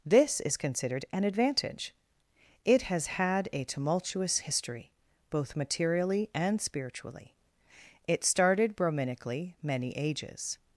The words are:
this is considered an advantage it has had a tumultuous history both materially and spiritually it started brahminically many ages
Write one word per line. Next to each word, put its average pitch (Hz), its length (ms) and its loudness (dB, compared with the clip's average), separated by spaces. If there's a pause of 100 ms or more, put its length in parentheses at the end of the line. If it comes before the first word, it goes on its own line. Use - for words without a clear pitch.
this 240 360 6
is - 160 -2
considered 131 560 -4
an 190 100 -2
advantage 226 680 -2 (720)
it 247 180 6
has 175 220 -2
had 185 480 0
a 139 120 -4
tumultuous 175 720 -2
history - 560 -6 (360)
both 147 280 -2
materially 175 760 0
and 196 280 0
spiritually - 760 -10 (720)
it 170 180 0
started 196 520 4
brahminically 147 840 -2
many 131 360 -2
ages - 600 -4 (180)